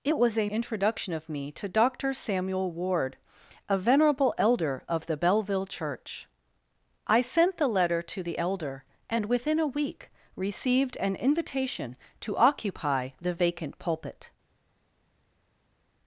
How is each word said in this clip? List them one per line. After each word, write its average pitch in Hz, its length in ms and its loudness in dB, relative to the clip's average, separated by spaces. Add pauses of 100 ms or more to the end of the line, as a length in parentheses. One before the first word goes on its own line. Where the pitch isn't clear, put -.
It 294 140 0
was 220 200 2
a 208 120 0
introduction 208 680 -2
of 156 140 -6
me 143 240 -6
to - 160 -8
Doctor 254 440 0
Samuel 185 600 -2
Ward, 165 440 -2 (520)
a 196 100 2
venerable 269 600 4
elder 180 500 2
of 160 180 -2
the 160 100 -2
Belleville 190 500 0
church. - 640 -8 (800)
I 233 160 4
sent 349 360 2
the 285 100 2
letter 170 340 2
to 175 220 -8
the 170 160 -4
elder, 170 440 -4 (240)
and 220 180 -2
within 247 340 0
a 311 80 2
week 285 420 -4 (240)
received 247 640 0
an 196 180 0
invitation 262 840 -2 (260)
to - 140 -4
occupy 156 760 2 (120)
the 175 120 -2
vacant 170 440 -2
pulpit. - 540 -6 (1700)